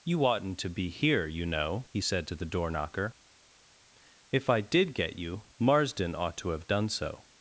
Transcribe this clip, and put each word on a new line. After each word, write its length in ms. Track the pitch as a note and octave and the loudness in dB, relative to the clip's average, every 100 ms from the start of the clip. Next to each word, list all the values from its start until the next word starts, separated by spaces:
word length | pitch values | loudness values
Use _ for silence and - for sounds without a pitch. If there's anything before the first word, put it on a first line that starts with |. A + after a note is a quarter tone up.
"You 220 | - E3+ | 0 2
oughtn't 320 | C3 A2 F#2+ F#2 | 4 2 -2 -4
to 100 | F#2+ | -4
be 200 | F2+ F2+ | -2 -4
here, 380 | - D3 C3 D#2+ | 0 2 4 2
you 180 | D#2+ | -2
know," 400 | E2+ D#2 D2+ G2+ B2+ | 0 0 0 -2 -4
he 120 | G#2 | -4
said 280 | - F#2 D#2 | 0 -2 -2
to 80 | |
the 100 | E2 | -6
door 260 | E2 F2 E2+ | -4 -2 -2
knocker. 420 | D#2+ D2 - G#2 - _ - _ _ _ _ _ - - - _ | -2 -4 -4 -4 -6 _ -20 _ _ _ _ _ -20 -20 -20 _
"If 180 | C3+ C3 | 0 4
I 120 | A#2 | 2
did 320 | G#2 E3+ F#3+ | 4 2 2
get 240 | B2 E2 D#2 | 0 -4 -4
you, 260 | E2+ F#2+ - - | -6 -6 -10 0
Marsden 580 | A#2+ D3 C#3+ - F2 | 4 4 2 -2 -2
ought 220 | D#2+ E2+ - | -2 -4 -4
to 120 | F2+ | -4
have 180 | D#2+ E2 | -4 0
done 220 | G2+ G#2+ | 0 0
so...." 340 | - D2+ - - _ | -2 -6 -8 -18 _